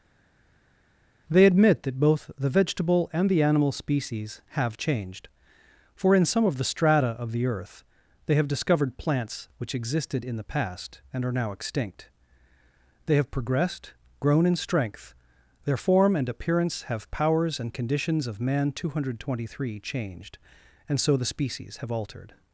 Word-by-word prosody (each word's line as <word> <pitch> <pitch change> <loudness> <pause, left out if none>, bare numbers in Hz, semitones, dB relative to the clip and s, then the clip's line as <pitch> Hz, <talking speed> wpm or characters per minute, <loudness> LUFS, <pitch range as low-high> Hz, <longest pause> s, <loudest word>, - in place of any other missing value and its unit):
They 185 +4 +8
admit 195 0 +7
that 130 -1 -5
both 150 +1 +3
the 140 0 0
vegetable 175 0 +2
and 180 +5 +2
the 170 -5 +4
animal 150 -2 +3
species 120 -8 -4
have 120 -7 -2
changed, 100 -11 -4 0.7
for 190 +1 +4
in 185 -2 +6
some 230 +7 +3
of 185 -10 +1
the 130 - -2
strata 150 -8 +3
of 120 -1 -6
the 120 +2 -1
earth 100 -8 -6 0.4
they 150 - +3
have 150 0 +3
discovered 145 -2 +1
plants 130 -8 -4
which 120 +1 -7
existed 130 +1 -3
in 120 -2 -6
the 110 - -8
past 115 -12 -5
and 125 -1 -3
are 125 - -2
now 120 -4 -2
extinct; 100 +1 -6 1.0
they 150 -2 +4
have 145 -4 0
progressed, 130 +7 -2 0.3
grown 150 +5 +4
in 175 - +4
strength, 140 - -3 0.5
their 140 -2 +1
form 190 +6 +4
and 130 -6 -1
appearance 170 +7 -1
have 110 -2 -7
POWERS 160 0 +1
AND 115 -2 -6
CONDITIONS 145 +3 -1
OF 110 -4 -8
MAN 140 +3 0
two 165 +3 -5
hundred 135 -6 -4
twenty 115 -2 -6
three 115 -7 -6
changed, 100 - -8 0.5
and 140 -3 0
so 145 -2 +4
the 125 - -3
species 115 -7 -5
have 120 - -9
altered. 110 -3 -7
140 Hz, 160 wpm, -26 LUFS, 120-160 Hz, 1.0 s, They